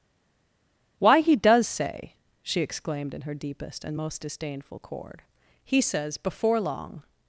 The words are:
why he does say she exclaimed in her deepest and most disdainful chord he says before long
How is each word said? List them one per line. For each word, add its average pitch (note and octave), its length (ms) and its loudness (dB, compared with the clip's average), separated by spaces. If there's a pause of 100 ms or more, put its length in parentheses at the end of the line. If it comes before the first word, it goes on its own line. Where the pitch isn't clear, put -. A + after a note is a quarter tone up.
(1000)
why B3 200 8
he D#4+ 160 6
does A3 320 6
say - 480 -6 (260)
she - 180 -2
exclaimed C#3+ 540 -4
in C#3+ 80 -10
her D3 140 -8
deepest C#3+ 480 -10
and D3+ 160 -6
most D#3 240 -6
disdainful D3 580 -10
chord - 440 -14 (420)
he C4+ 160 2
says D3+ 360 -4
before A3 440 0
long D3 420 -6 (260)